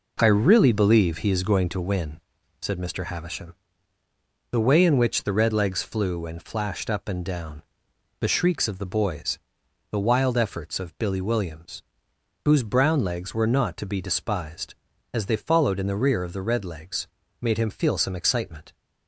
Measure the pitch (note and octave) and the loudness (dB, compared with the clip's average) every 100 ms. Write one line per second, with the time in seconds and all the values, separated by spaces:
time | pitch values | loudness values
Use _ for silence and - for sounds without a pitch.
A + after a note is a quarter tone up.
0 | _ - A2+ G#2 B2+ A3+ C#3 G#2 G2+ A2+ | _ 2 4 6 6 6 6 4 6 6
1 | F2+ D#2+ G#2 F#2+ F#2+ G2 F2+ F#2 F2+ G2 | 4 0 0 0 2 2 2 -2 -2 -2
2 | D#2 D2+ _ _ _ _ - F2+ F2+ - | -4 -10 _ _ _ _ -6 -4 -4 -6
3 | F2 E2+ E2 - E2 - _ _ _ _ | -8 -8 -8 -12 -14 -18 _ _ _ _
4 | _ _ _ _ _ A#2 A2+ D#3 F3+ C3+ | _ _ _ _ _ 0 4 4 4 4
5 | A#2+ - - G2+ A2+ G#2+ G2+ F#2 - A2 | 2 0 -2 0 2 2 0 -2 -6 -2
6 | G2 F2 E2 E2 - A2+ G#2 - - G#2+ | -2 -2 -6 -8 -8 -6 -4 -6 -4 -4
7 | - F#2 F2 F2 E2 D2 _ _ _ _ | -4 -4 -4 -6 -6 -12 _ _ _ _
8 | _ _ G#2 - F3 E3+ - F#2+ F#2+ A2 | _ _ -2 2 0 0 -4 -4 -4 0
9 | G2+ D2+ - - _ _ _ _ _ G#2+ | 0 -2 -8 -8 _ _ _ _ _ -2
10 | G2+ B2 C3+ A#2+ A2 - - - F2+ _ | 2 2 2 0 -2 -4 -8 -8 -8 _
11 | G#2 F#2+ F#2+ A#2 F2+ D#2+ E2+ - _ _ | -2 0 0 -2 -2 -8 -16 -20 _ _
12 | _ _ _ _ - D3+ A2+ B2 C#3+ D#3+ | _ _ _ _ 2 2 2 2 2 2
13 | F#2+ F2 F#2+ A2+ A2+ C3 G#2+ - G2 G2 | 0 -4 -4 0 2 2 0 -4 -6 -4
14 | F2+ - - G2 D#2 D#2 - - _ _ | -4 -6 -2 -4 -6 -10 -14 -14 _ _
15 | _ - G2 A2 - E3 B2 F#2+ G2 G2 | _ -6 -2 -2 2 2 2 0 -2 0
16 | C#3 G#2 F2 F#2+ G2 A#2+ F#2 D#2 D#2+ - | 0 0 -2 -4 -2 -2 -4 -10 -10 -10
17 | - _ _ _ A#2+ G#2+ A2 - D3 F#2 | -10 _ _ _ -2 0 -2 0 -2 0
18 | - F2+ - A#2+ - D#2 - _ _ _ | -4 -2 -2 -2 -4 -12 -18 _ _ _